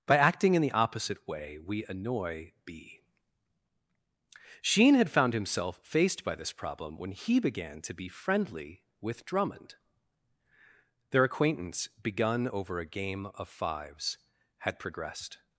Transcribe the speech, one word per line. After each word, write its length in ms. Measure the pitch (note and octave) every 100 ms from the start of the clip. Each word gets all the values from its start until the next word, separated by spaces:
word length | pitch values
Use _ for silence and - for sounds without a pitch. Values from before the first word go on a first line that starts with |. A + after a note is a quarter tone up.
By 120 | - C#3+
acting 380 | C#3+ - G3
in 60 | F3
the 100 | C#3+
opposite 560 | A2 A2+ A2 - G2+ -
way, 320 | D#2 D2 D2+
we 260 | E2+ G#2+
annoy 680 | G#2+ F#2+ G#2+ B2 F2 D#2+ E2 _
B. 360 | - E2 - - _ _ _ _ _ _ _ _ _ _ _ _ _ - - -
Sheen 340 | - F#3+ B3+
had 140 | C4+ F3+
found 240 | D#3 B2+
himself 460 | A2+ G2 - F2+ -
faced 400 | - D#3 F#3 -
by 120 | -
this 160 | D#2+ D#2+
problem 460 | - E2 C#2+ D#2 D#2+
when 140 | F#2+
he 280 | F#2+ - B3
began 420 | D#3 G#2 D#2+ D#2
to 100 | -
be 140 | E2+ F#2
friendly 760 | - - G3+ E3 E2 D2 E2+ _ _
with 260 | G#2+ A#2+
Drummond. 500 | - F#3 G3 - - - _ _ _ _ _ _ _ _ - _ _ _ _
Their 120 | C3+
acquaintance, 640 | C3 - D3+ D3+ F2 - -
begun 600 | _ A#2 G2 A2+ A#2 B2
over 320 | G2+ F#2 F2
a 80 | D#2+
game 400 | G2 G2 G2 G2
of 200 | - F2+
fives, 680 | - F2+ D2+ D2+ D2 - - _ _ _ _
had 200 | - -
progressed. 640 | F#2+ E2 D#2 - - - _